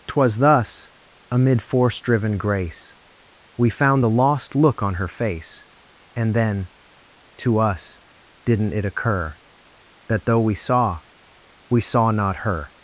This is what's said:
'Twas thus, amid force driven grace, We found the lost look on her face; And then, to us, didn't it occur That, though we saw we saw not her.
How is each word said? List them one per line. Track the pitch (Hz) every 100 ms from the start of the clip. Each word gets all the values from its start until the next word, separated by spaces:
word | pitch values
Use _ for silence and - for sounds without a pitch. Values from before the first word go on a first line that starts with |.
| -
'Twas | 143 127 107
thus, | 143 143 110 - - - - _ _
amid | 123 131 123
force | - 127 123 -
driven | - 113 107 101
grace, | 104 98 87 - - - _ _ _ _ _ -
We | 120
found | - 139 135
the | 120
lost | 113 135 147 - 135
look | 151 -
on | 101 92
her | 92
face; | - 117 85 - - - - _ _ _ 120
And | 113
then, | 113 110 101 92 _ _ _ _ _ _ -
to | 123 107
us, | 110 90 - - _ _ _ _
didn't | - 110 107
it | 90 98
occur | - 117 98 80 - _ _ _ _ _ _ -
That, | 110 -
though | 117
we | 110
saw | 101 - 123 113 82 - _ _ _ _ - -
we | 120
saw | - 120 113
not | 107 98 95
her. | 110 85 73 -